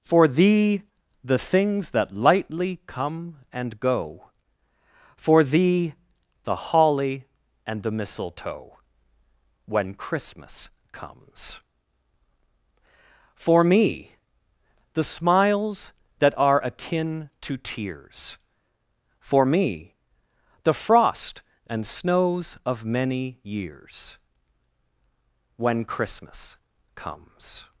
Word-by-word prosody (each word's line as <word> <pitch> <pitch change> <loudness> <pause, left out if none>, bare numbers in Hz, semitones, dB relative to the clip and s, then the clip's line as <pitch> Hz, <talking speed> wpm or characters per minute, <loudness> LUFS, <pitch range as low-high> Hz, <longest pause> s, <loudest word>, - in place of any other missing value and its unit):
For 170 -1 +7
thee, 205 +6 +4 0.4
the 130 0 +2
things 200 -1 +1
that 100 - -1
lightly 180 - +2
come 160 +5 -6 0.2
and 125 -3 -7
go, 120 -12 -2 0.9
For 160 0 +6
thee, 170 +3 +2 0.5
the - - -2
holly 140 -5 +2 0.4
and 110 -1 -6
the 110 - -2
mistletoe, 105 -2 -8 0.9
When 105 -2 -2
Christmas - - -8 0.2
comes. - - -13 1.8
For 170 0 +5
me, 190 +6 +3 0.8
the 160 - 0
smiles 200 +6 +2 0.3
that 145 -1 +5
are 140 0 +4
akin 160 +4 -5
to 135 - -6
tears, 110 - -8 0.8
For 135 -1 +3
me, 130 - 0 0.7
the 160 - +4
frost 230 +7 +3 0.3
and 110 -2 -5
snows 180 +2 0
of 125 -3 -3
many 130 +2 -3
years, 100 -8 -9 1.4
When 115 -1 -1
Christmas - - -6 0.4
comes. - - -12
145 Hz, 85 wpm, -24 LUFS, 120-175 Hz, 1.8 s, For